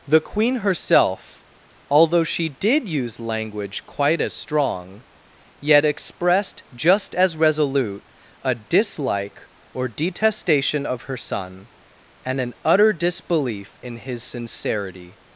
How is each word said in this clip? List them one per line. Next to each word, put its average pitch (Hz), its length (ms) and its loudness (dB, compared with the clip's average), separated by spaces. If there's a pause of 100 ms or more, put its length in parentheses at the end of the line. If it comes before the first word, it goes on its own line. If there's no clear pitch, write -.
The 156 140 6
Queen 233 360 0
herself, 170 880 0 (440)
although 160 340 4
she 160 260 -2
did 226 400 0
use 127 300 -2
language 110 680 -4
quite 151 340 0
as 117 140 -2
strong, 104 720 -2 (560)
yet 147 260 4
expressed 175 800 -2 (100)
just 175 400 0
as 180 240 0
resolute 139 720 0 (300)
a 127 140 -2
dislike 117 920 -2 (260)
or 127 140 -2
detestation 151 1000 0
of 123 180 -4
her 131 140 -6
son, 95 520 -6 (540)
and 131 180 -4
an 120 120 -4 (120)
utter 202 260 6
disbelief 151 920 -2
in 120 160 -8
his 120 260 -6
sincerity. 101 920 -4 (180)